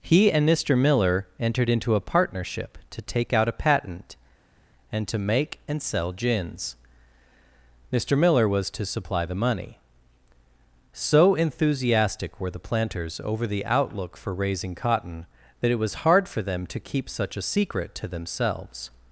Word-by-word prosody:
He 195 +6 +6
and 150 -1 +3
Mister 155 -3 +4
Miller 100 -9 +3
entered 120 +1 +1
into 115 -1 +2
a 105 - +1
partnership 100 - -1
to - - -10
take 120 +1 -3
out 110 -1 +4
a 115 - 0
patent, 140 - 0 0.7
and 110 -1 -3
to 110 - -2
make 115 +9 -1
and 150 0 -3
sell 85 -6 -2
gins. 95 - -3 1.1
Mister 125 +3 +1
Miller 145 -8 +5
was 100 -1 0
to 105 - -6
supply 90 -2 -3
the 90 - -6
money. 115 0 -2 1.1
So 170 +6 +6
enthusiastic 130 - +1
were 95 -1 -3
the 90 - -11
planters 100 -8 -3
over 110 +2 -2
the 100 -1 -4
outlook 115 -8 -1
for 95 - -6
raising 95 -1 -3
cotton, 85 -6 -2 0.3
that 120 0 +2
it 120 - +1
was 110 +8 -4
hard 185 +4 +6
for 110 - -4
them 90 -2 -4
to - - -7
keep 135 -2 -5
such 100 -2 -4
a 100 - -5
secret 95 - -1
to - - -6
themselves. 85 -7 -5
110 Hz, 155 wpm, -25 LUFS, 95-135 Hz, 1.1 s, He